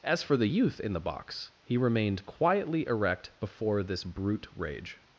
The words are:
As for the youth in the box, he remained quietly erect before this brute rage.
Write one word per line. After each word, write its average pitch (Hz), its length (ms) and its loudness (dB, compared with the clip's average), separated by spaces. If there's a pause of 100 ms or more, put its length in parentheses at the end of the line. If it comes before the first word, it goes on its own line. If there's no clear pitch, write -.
As 165 200 0
for 147 120 4
the 117 120 4
youth 190 320 2
in 104 140 -2
the 85 60 0
box, - 520 -8 (120)
he 120 140 0
remained 113 480 2
quietly 165 640 0
erect 104 520 -2
before 104 440 0
this 92 200 -4
brute 98 540 -2
rage. 80 440 -8 (180)